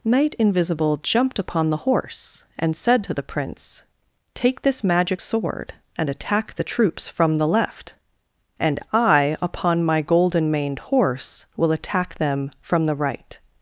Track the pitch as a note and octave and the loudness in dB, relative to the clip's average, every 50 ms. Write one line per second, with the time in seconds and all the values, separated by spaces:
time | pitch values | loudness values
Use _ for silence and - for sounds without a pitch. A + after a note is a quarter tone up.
0 | _ A3 A#3+ C4 D4 D4+ - - A3 G#3 F#3 F3+ E3+ F3 E3+ D#3 D#3+ D#3 D3+ D3 | _ 2 2 2 2 0 2 2 2 2 4 2 2 0 0 0 2 0 0 0
1 | - - - A3+ C4 C4 - - F#3 - - E3 D#3+ D#3 D#3 D3+ - C4 B3+ F3 | -2 0 0 2 2 2 -2 -4 -6 -2 -2 0 2 2 0 0 0 0 0 0
2 | - - - - - - - - - _ _ - - D#3+ D#3+ - - A#3 B3 B3 | 0 -4 -8 -8 -8 -10 -12 -18 -20 _ _ -2 -2 -2 -2 0 2 2 2 2
3 | G3 - D#3+ C#3+ C3+ - - D3 C3+ - - - - - - - - _ _ _ | 2 -2 -4 -4 -4 -4 -4 -4 -4 -4 -8 -10 -12 -12 -12 -12 -16 _ _ _
4 | _ _ _ _ _ _ _ - - B3 B3+ - - C4+ C4 - - F#3 F3 F3 | _ _ _ _ _ _ _ 0 0 0 0 2 0 0 0 2 0 0 2 2
5 | F3+ - F#3 F3+ - - - A3+ G#3+ D3+ - - - - - _ _ _ _ - | 2 0 -2 -6 -4 -4 -4 -2 -2 -2 -4 -6 -10 -12 -16 _ _ _ _ -4
6 | D#3+ C#3+ C#3 _ - - G#3 G#3+ A3 - - - - - - - A#3 F3+ - - | -4 -4 -4 _ -4 -2 -2 -2 -2 -4 -6 -6 -6 -4 0 2 2 2 0 -2
7 | - - - - E3+ D#3 D#3+ D3+ D#3 D3+ F#3 A3+ G3+ - - - - - - _ | -8 -8 0 0 2 2 4 2 2 2 2 0 0 -2 -6 -18 -20 -20 -20 _
8 | _ _ _ _ _ _ _ _ _ _ _ _ - D#3 C#3+ - - _ - A3+ | _ _ _ _ _ _ _ _ _ _ _ _ 0 0 0 -2 -4 _ 0 2
9 | A#3+ G#3+ D#3+ D3 C#3+ D3 D#3 - - E3+ - - - F3 E3+ E3+ E3+ D#3+ D#3+ D#3 | 4 4 4 4 4 2 0 -2 -4 -4 -4 -2 0 2 2 2 2 2 2 0
10 | D3+ - E3+ F3 F3+ F3+ E3 E3+ D#3+ D#3 D#3 D3 C#3+ C#3+ C#3 C3+ - - C4+ C4+ | 2 4 4 4 4 4 2 2 2 2 0 0 -2 -2 -4 -6 -4 0 2 2
11 | G3 C3+ B2+ C3+ - - - - - _ _ - E3 D#3 D#3+ D#3 - - - F#3 | 2 2 0 -4 -6 -10 -10 -12 -14 _ _ 0 0 2 2 -2 -4 -4 -2 -2
12 | F3+ - - - D#3+ D3 C#3 C#3 C#3 C#3+ - _ _ - F3+ E3 D#3+ D#3 D3 C#3+ | -2 -4 -2 -2 0 0 0 -2 -4 -6 -8 _ _ 0 0 2 2 2 0 0
13 | D3 C#3 B2+ - - _ - - _ _ _ _ | -2 -4 -4 -6 -12 _ -20 -20 _ _ _ _